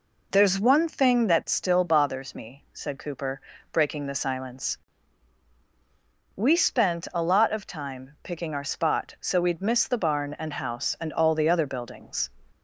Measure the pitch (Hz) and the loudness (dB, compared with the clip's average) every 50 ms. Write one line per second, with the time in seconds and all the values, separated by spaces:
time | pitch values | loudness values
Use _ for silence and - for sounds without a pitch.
0 | _ _ _ _ _ _ - 196 208 190 185 196 202 240 269 311 330 320 - - | _ _ _ _ _ _ 4 4 4 4 2 2 4 4 4 4 2 0 0 2
1 | 269 254 247 240 233 202 165 151 - - - - - 185 180 180 180 165 165 151 | 4 4 4 4 4 4 2 2 2 -2 -6 -4 0 2 2 2 4 4 4 2
2 | 147 139 135 131 135 - - 135 113 113 135 139 _ _ _ - - 151 139 135 | 4 2 -2 -6 -8 -10 -12 -12 -12 -12 -16 -20 _ _ _ -10 -8 -8 -8 -6
3 | - 151 135 - 143 131 135 139 - - - - _ _ - 165 151 139 - 147 | -6 -8 -6 -4 -4 -6 -6 -6 -10 -20 -20 -20 _ _ 0 0 0 0 0 -6
4 | 143 139 139 - - 135 131 131 131 127 123 131 - - - _ _ _ _ _ | -6 -6 -6 -4 -2 -2 -4 -4 -6 -8 -10 -8 -8 -8 -8 _ _ _ _ _
5 | _ _ _ _ _ _ _ _ _ _ _ _ _ _ _ _ _ _ _ _ | _ _ _ _ _ _ _ _ _ _ _ _ _ _ _ _ _ _ _ _
6 | _ _ _ _ _ _ _ - 208 269 330 330 - - _ 262 214 180 170 170 | _ _ _ _ _ _ _ 0 2 2 4 2 2 0 _ 2 2 2 0 -2
7 | - - - 170 165 165 180 202 226 - - 214 - - - 165 143 139 135 127 | -6 -4 -2 -2 2 2 4 4 4 2 0 -4 -6 -10 -10 -8 -6 -6 -8 -10
8 | 131 135 151 _ _ - 175 - 170 160 151 143 143 - - _ 170 156 135 120 | -12 -14 -18 _ _ -8 -6 -6 -4 -4 -4 -4 -6 -6 -4 _ 0 0 2 0
9 | - - - _ - - - 180 175 175 170 165 190 208 240 233 - - 254 220 | -2 -6 -18 _ -8 0 0 2 2 2 0 0 0 0 0 0 0 -2 -2 0
10 | 180 160 147 147 143 143 147 - 160 156 143 - 151 123 120 120 - - - _ | 2 0 0 0 -2 -4 -4 -6 -6 -6 -4 -4 -4 -4 -4 -4 -6 -8 -6 _
11 | 165 160 - - 160 160 160 156 151 160 175 170 151 135 - 127 120 113 117 110 | -6 -4 0 2 2 4 4 4 2 2 2 2 0 -2 -2 -6 -6 -8 -12 -16
12 | - - - - - - - - - _ _ _ | -16 -10 -6 -6 -6 -6 -8 -20 -20 _ _ _